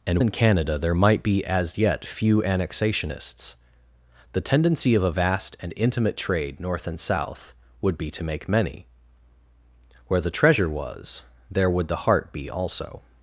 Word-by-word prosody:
And 90 0 +1
in 110 +5 +3
Canada 90 -9 +2
there 85 +3 0
might 105 +4 +5
be 100 -2 +1
as 90 -2 -1
yet 105 -5 +1
few 110 -1 +2
annexationists, 95 -5 -2 0.8
the - - -1
tendency 145 -4 +3
of 105 - +3
a 95 - +2
vast 90 +3 0
and 85 -1 -8
intimate 115 -1 +1
trade 70 -1 -3
north 90 -1 -5
and 80 -1 -6
south 85 - -1 0.3
would 95 -4 +1
be 75 0 -6
to 85 - -3
make 80 0 -6
many. 105 - 0 1.2
Where 90 - +2
the 85 0 -3
treasure 145 - +5
was, 75 -1 -4 0.3
there 95 -1 +2
would 90 -2 0
the - - -4
heart - - +2
be - - -9
also. 90 0 -5
90 Hz, 165 wpm, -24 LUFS, 85-110 Hz, 1.2 s, might